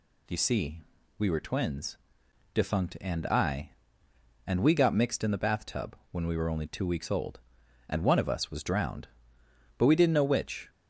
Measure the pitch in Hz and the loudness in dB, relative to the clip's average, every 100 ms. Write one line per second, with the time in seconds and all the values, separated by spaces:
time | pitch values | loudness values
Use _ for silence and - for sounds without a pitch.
0 | _ _ _ 90 - 117 73 80 - _ | _ _ _ -4 0 0 0 -6 -18 _
1 | _ _ 107 80 - 135 107 71 - - | _ _ 0 0 -2 -2 -2 -4 -8 -12
2 | _ _ _ _ _ - 98 98 90 - | _ _ _ _ _ -2 2 0 -2 -4
3 | 95 85 - - 87 69 78 _ _ _ | -4 -4 0 2 2 -2 -8 _ _ _
4 | _ _ _ _ - 90 123 160 131 92 | _ _ _ _ -2 2 4 4 4 4
5 | 120 - 107 101 107 107 - 71 - - | 0 0 -2 0 -2 -2 -4 -8 -8 -12
6 | _ 90 85 82 82 80 78 - 92 85 | _ -4 -2 0 0 -2 -4 -4 -2 0
7 | - 95 - - _ _ _ _ - 80 | 0 -2 -4 -10 _ _ _ _ -6 0
8 | 98 165 76 58 - 76 - 95 73 50 | 2 2 0 -4 -4 -8 -2 -2 -2 -6
9 | - _ _ _ _ _ _ _ 123 160 | -14 _ _ _ _ _ _ _ 4 6
10 | 170 160 139 123 - - - _ | 6 4 2 0 -2 -10 -14 _